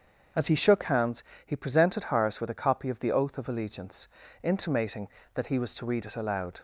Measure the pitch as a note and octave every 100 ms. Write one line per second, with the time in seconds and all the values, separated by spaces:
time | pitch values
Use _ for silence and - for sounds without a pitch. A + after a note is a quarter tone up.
0 | _ _ _ - D3 D3+ - G3+ - C3
1 | A#2+ A#2 - - - C#3+ C3+ C#3+ F3 G#3
2 | - B2 A2 - A2+ A2+ C#3 B2+ C3 A#2
3 | A#2 C3+ C#3 - B2+ A#2 G#2+ - F#2+ -
4 | - - - - D#3 F#3+ - B2+ A2 A2+
5 | G2 - - - A#2+ C3 A#2+ - A#2+ A#2+
6 | A2 A#2 G#2+ G2 F2+ -